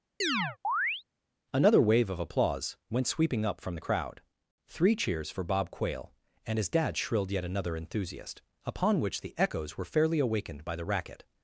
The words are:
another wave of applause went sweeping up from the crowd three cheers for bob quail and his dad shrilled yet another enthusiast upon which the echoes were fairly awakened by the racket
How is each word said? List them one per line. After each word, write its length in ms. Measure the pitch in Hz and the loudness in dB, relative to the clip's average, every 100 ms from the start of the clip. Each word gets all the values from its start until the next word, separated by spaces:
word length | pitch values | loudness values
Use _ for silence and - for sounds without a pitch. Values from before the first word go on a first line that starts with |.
| _ _ 349 240 156 - - - 1077 1077 _ _ _ _ _ | _ _ 0 0 0 -4 -2 0 0 -4 _ _ _ _ _
another 300 | 131 180 214 | 4 6 6
wave 300 | 107 117 104 | 6 4 2
of 80 | 87 | -2
applause 580 | 85 - 98 73 - - _ | -2 2 0 0 -8 -12 _
went 160 | 120 127 | -2 -2
sweeping 360 | - 160 117 | 0 0 2
up 160 | 107 - | -2 -2
from 180 | - | -6
the 60 | 85 | -6
crowd 440 | - 98 69 - _ _ _ _ _ | -2 -2 -2 -10 _ _ _ _ _
three 300 | - 185 226 | 2 2 4
cheers 340 | - 80 78 | 0 -2 -2
for 140 | - | -6
bob 260 | 87 95 92 | 0 0 0
quail 420 | - - 67 - _ _ _ - | -2 -2 -2 -10 _ _ _ -4
and 100 | 107 | -2
his 140 | 98 | 0
dad 260 | 160 135 98 | 0 0 -2
shrilled 340 | - 110 95 | 0 0 0
yet 140 | 95 | -2
another 320 | 87 98 87 82 | -2 -2 -2 -4
enthusiast 640 | 85 107 92 65 53 - _ _ | -4 -4 -4 -8 -12 -16 _ _
upon 340 | - - 196 202 | -8 0 2 2
which 200 | 101 - | 0 -2
the 140 | - - | -8 -2
echoes 400 | 190 87 76 - | 0 0 -4 -6
were 80 | |
fairly 340 | 90 151 160 160 | -2 2 2 2
awakened 460 | 127 107 - 73 | 2 0 -2 -8
by 100 | 82 | -6
the 120 | 85 85 | -4 -2
racket 380 | 98 - - - _ | -2 -4 -16 -18 _